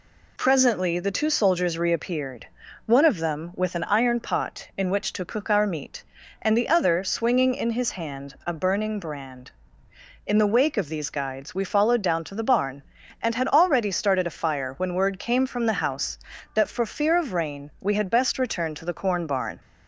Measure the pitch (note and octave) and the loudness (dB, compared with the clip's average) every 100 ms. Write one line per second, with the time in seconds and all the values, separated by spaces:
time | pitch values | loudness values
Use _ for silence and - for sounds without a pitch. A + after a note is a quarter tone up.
0 | _ - - - C4 C4 B3+ F3+ F#3 E3+ | _ -20 -20 -2 2 4 4 2 0 0
1 | F#3 F#3 D4+ - G3 F3 F3+ E3 E3+ E3+ | -2 -2 -2 2 2 2 0 0 0 0
2 | - D#3+ C3+ B2+ - - - - - A#3+ | -2 -4 -4 -10 -16 -20 -20 -14 2 6
3 | D#4 F3+ D#3+ D3 E3+ F3 F#3 E3+ - G#3+ | 6 4 0 0 -6 -2 -2 -2 0 2
4 | B3 A#3+ - E3 C3+ - - - F#3 G3 | 2 0 0 -2 -2 -8 -12 -4 0 0
5 | - - F3 G#3+ G3 G#3 G#3 D#3+ - - | -2 -6 -6 -6 0 2 2 -2 -8 -16
6 | - - - - A3 A3 - E4+ F#3+ E3+ | -18 -20 -20 -4 0 2 4 2 4 2
7 | G3 - A#3 B3 C4 - A#3 A3+ A#3+ - | -2 -2 2 2 2 0 -2 -2 -4 -4
8 | D#3 C#3 C#3 - - E3 F#3 G3+ G#3+ G#3+ | -6 -6 -10 -8 -8 -2 0 0 -2 -4
9 | E3+ C#3+ C3+ B2+ B2+ - - - - - | -6 -8 -8 -14 -18 -20 -20 -20 -20 -20
10 | - - - G#3+ G#3 A3+ D4+ A#3 D3 D#3 | -20 -14 0 2 4 4 4 0 -2 -4
11 | C#3 C#3+ C3+ C3 C#3 F#3+ F#3+ G3+ G#3+ A#3+ | -4 -4 -4 -6 -6 -4 0 2 4 2
12 | F3+ E3 D#3+ G3 A3+ A3+ C3+ C#3 - - | 2 0 -2 -4 2 2 2 -6 -18 -20
13 | - - A#3 A3+ B3+ D4 F4+ C4+ G#3 F#3 | -20 -4 -2 0 2 4 6 2 0 -2
14 | G#3 F#3+ E3 - E3 D3 C3 C3+ F#3 F3+ | 2 2 0 -2 -2 0 -4 -4 -2 0
15 | G3 F#3+ - B3 C4 B3 A3+ F3+ D#3 C3+ | 0 -2 -2 0 0 0 0 0 -2 -2
16 | - - - - - - G#3 - A3+ - | -6 -8 -16 -18 -4 0 0 0 -4 0
17 | D4+ E4+ D4 F3+ D#3 C#3+ C#3+ - G3 G#3 | 2 2 2 -2 -2 -6 -12 -4 -2 0
18 | G3 A#3 C4 - B3+ - D#3+ D3+ E3 E3+ | 2 2 2 -2 -2 -2 -4 -4 -6 -2
19 | G3 F3 D#3+ C3+ A2+ E2+ - _ | 0 0 0 -2 -2 -8 -16 _